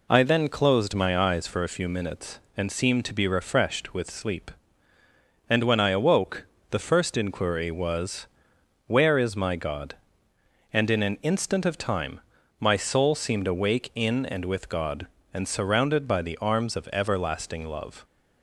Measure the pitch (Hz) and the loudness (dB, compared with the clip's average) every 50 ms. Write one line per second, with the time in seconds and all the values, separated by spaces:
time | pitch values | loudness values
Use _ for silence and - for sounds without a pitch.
0 | _ _ 123 123 131 131 160 165 156 143 - - 147 143 131 120 104 98 - 101 | _ _ 6 6 6 6 4 2 2 0 0 2 4 4 4 4 2 0 0 0
1 | 95 92 90 90 95 95 90 82 - - - 90 87 85 - - 90 87 90 90 | 2 2 4 2 2 2 2 0 -4 -4 -4 -4 -4 -4 -4 -4 -4 -4 -4 -4
2 | 87 80 76 - - - - - _ _ _ - 98 98 - - 127 127 123 123 | -4 -6 -8 -10 -12 -16 -16 -18 _ _ _ -4 -4 -4 -2 0 2 2 2 2
3 | 113 - 110 107 98 95 92 90 - - - 131 104 82 - - - - - 92 | -2 -2 -2 0 0 2 0 -2 -2 0 2 2 2 2 -2 -8 -10 -6 -6 -6
4 | 85 - - - - 113 92 82 - - - _ _ _ _ _ _ _ _ _ | -6 -6 -10 -8 -6 -4 -6 -6 -8 -14 -20 _ _ _ _ _ _ _ _ _
5 | _ _ _ _ _ _ _ _ _ _ 120 120 117 120 120 107 101 98 95 98 | _ _ _ _ _ _ _ _ _ _ 2 2 4 4 4 4 4 2 2 2
6 | 117 165 170 113 95 - - - - _ _ _ _ _ - 104 - - 165 175 | 4 4 4 4 2 -2 -8 -14 -14 _ _ _ _ _ -4 -4 0 2 2 2
7 | 170 - - 120 104 98 - - 98 87 85 82 85 85 80 87 90 85 85 85 | 2 0 -2 -2 -2 -2 -2 -2 -2 -2 -2 -2 -2 -4 -4 -2 -2 -2 -2 -2
8 | 87 98 - - - _ _ _ _ _ _ _ _ _ _ _ _ _ 110 127 | -4 -6 -8 -12 -14 _ _ _ _ _ _ _ _ _ _ _ _ _ 2 4
9 | 156 160 151 135 123 117 98 101 95 92 90 85 - 80 73 71 71 71 - _ | 4 4 4 2 0 0 0 -2 0 0 0 -2 -4 -4 -4 -4 -8 -10 -14 _
10 | _ _ _ _ _ _ _ _ _ _ _ _ _ _ - 110 107 107 113 107 | _ _ _ _ _ _ _ _ _ _ _ _ _ _ 0 0 2 2 2 2
11 | 104 98 101 - - 151 185 190 - - 202 190 180 180 156 - - - 107 87 | 2 0 -2 -2 -2 -2 -2 -2 0 -2 -2 0 0 -2 -4 -2 -4 -2 -2 -2
12 | 76 65 - - _ _ _ _ _ _ _ _ - 107 104 98 - - - 135 | -2 -6 -8 -14 _ _ _ _ _ _ _ _ 4 4 4 4 2 0 2 2
13 | 135 147 156 - - - 117 104 95 95 90 87 101 101 113 127 - - _ 117 | 4 4 2 -2 -2 -2 -2 0 0 -2 -2 0 0 0 0 -2 -4 -8 _ -2
14 | 113 113 117 131 131 - - 92 87 90 95 92 - - - 85 80 76 71 73 | -2 0 0 -2 -2 -4 -6 -6 -2 -2 -4 -4 -4 -6 -4 -4 -2 -2 -4 -6
15 | - - _ _ _ _ - 92 95 - - - 101 95 107 113 135 143 151 147 | -10 -16 _ _ _ _ -6 -6 -4 -4 -4 -4 0 2 2 2 2 2 0 -2
16 | 139 123 104 90 85 85 78 - 104 107 110 113 117 113 - 98 78 - - 98 | 0 0 0 0 0 -4 -6 -4 -2 0 0 0 0 -2 -4 -8 -8 -4 -4 -2
17 | 101 107 101 92 87 80 78 - - - 87 82 80 80 78 78 - - - - | 0 0 0 0 0 -2 -4 -6 -6 -10 -8 -8 -8 -8 -8 -8 -10 -12 -16 -20
18 | - _ _ _ _ _ _ _ | -20 _ _ _ _ _ _ _